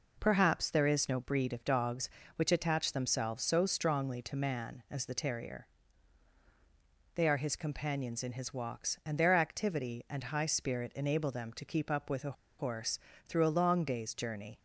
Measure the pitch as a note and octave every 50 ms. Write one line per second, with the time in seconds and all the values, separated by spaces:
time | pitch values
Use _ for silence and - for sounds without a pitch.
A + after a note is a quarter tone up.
0 | _ _ _ - - A3 G3+ F#3 F#3+ E3 - - - - - D#3 C#3+ D3 D3 C#3+
1 | - - B2+ B2+ B2+ - C#3+ C#3 B2+ B2 B2 A#2 _ - C3+ B2+ A#2+ A#2+ A#2+ B2+
2 | - - - - - - - - D#3+ - F3 D#3+ - E3+ D#3 D#3 - - - C#3
3 | B2+ - - C3 A2+ A2+ A2+ A#2+ - - E3 E3+ F#3 F#3+ - - - E3 D3+ C#3
4 | C3+ C3+ B2 B2 - - - C#3 C#3 C#3 C3 A#2+ A#2 A#2+ A#2 B2 - _ - -
5 | - - B2+ - - C#3 A#2+ A#2 A#2+ B2+ C3 B2+ B2 _ _ _ _ _ _ _
6 | _ _ _ _ _ _ _ _ _ - _ _ _ _ _ _ _ _ _ _
7 | _ _ _ - E3 D#3 D3 C3 C#3+ D3 - - - D3+ C#3+ - D3+ D3+ C#3+ C#3
8 | C3 A#2+ A#2 A#2+ B2+ B2 A2+ B2+ B2+ - - B2+ A#2+ A#2 A#2+ - - - - -
9 | _ D#3+ D3+ C#3+ E3 F3 F#3 F3 D#3 - - - - G#3 E3+ D3 B2+ A#2+ A#2 A#2+
10 | - _ C#3+ C3+ A#2 A#2+ D3+ D3 D#3 D#3 - - _ C#3 B2+ B2 A#2+ - _ C3+
11 | C#3 C#3+ D3 D#3 D3+ C#3+ B2 B2+ A#2 A2+ A2 - C3 - - D#3+ D3 - D3+ D3
12 | - - C#3+ B2+ - C#3+ - _ _ _ _ _ D3 B2+ A#2 A2+ A#2 - - -
13 | - - - - _ - - E3 D#3+ D#3+ D3+ F3 F3 F3 F3 F3+ D#3+ C#3 B2 A#2
14 | A2 G#2+ - - A#2+ A#2 A2 G#2 G2+ G#2+ A2+ _